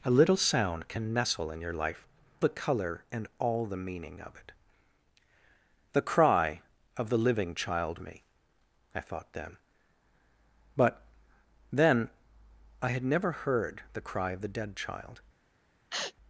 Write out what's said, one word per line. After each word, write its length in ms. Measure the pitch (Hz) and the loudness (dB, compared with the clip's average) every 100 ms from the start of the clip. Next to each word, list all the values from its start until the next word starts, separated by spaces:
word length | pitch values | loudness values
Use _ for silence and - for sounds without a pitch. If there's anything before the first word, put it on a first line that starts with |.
A 80 | 131 | 6
little 260 | 127 160 190 | 6 8 6
sound 500 | - 139 98 82 - | 2 2 0 -2 -6
can 260 | 117 110 | -6 -2
nestle 380 | 117 117 - 80 | 0 0 -2 -4
in 100 | 80 | -6
your 140 | 85 | -6
life, 320 | 82 78 87 - _ - _ | -4 -4 -6 -18 _ -20 _
the 100 | - | 0
colour 560 | - - 120 90 82 _ | 0 -2 0 -2 -6 _
and 160 | 117 107 _ | -8 -8 _
all 280 | 123 113 113 | -2 0 -2
the 100 | 92 | -4
meaning 420 | 92 90 80 82 | -6 -8 -10 -14
of 160 | 85 | -16
it. 160 | - - - _ _ _ _ _ _ _ _ _ _ _ _ _ | -16 -20 -20 _ _ _ _ _ _ _ _ _ _ _ _ _
The 80 | 143 | -2
cry 640 | - - 151 92 80 78 _ _ _ - | 2 6 6 6 2 -4 _ _ _ -8
of 140 | 110 | 0
the 80 | 117 | 2
living 340 | 120 107 87 | 2 2 -2
child 460 | 85 - 85 82 85 | -4 -4 -2 -2 -6
me, 220 | 85 85 _ _ _ _ _ _ _ | -12 -16 _ _ _ _ _ _ _
I 40 | - | -10
thought 340 | - 82 - | -8 -10 -8
then. 240 | - 80 90 _ _ _ _ _ _ _ _ _ _ _ | -12 -12 -16 _ _ _ _ _ _ _ _ _ _ _
But, 300 | - 120 - - - _ _ _ _ _ | 4 4 4 -20 -20 _ _ _ _ _
then, 380 | 127 160 120 113 _ _ - - - - - | 4 6 6 0 _ _ -20 -20 -20 -20 -6
I 80 | 127 | -4
had 140 | 123 | -2
never 280 | 127 156 190 | 0 0 0
heard 500 | 147 - 123 85 - - | -2 0 0 0 -8 -12
the 80 | 110 | -12
cry 300 | - 101 92 | -6 -4 -2
of 100 | 95 | -4
the 80 | 104 | -6
dead 300 | 104 107 95 | -6 -8 -8
child. 460 | - - - 120 - _ _ _ _ _ _ 571 554 _ | -8 -10 -12 -18 -20 _ _ _ _ _ _ -8 -8 _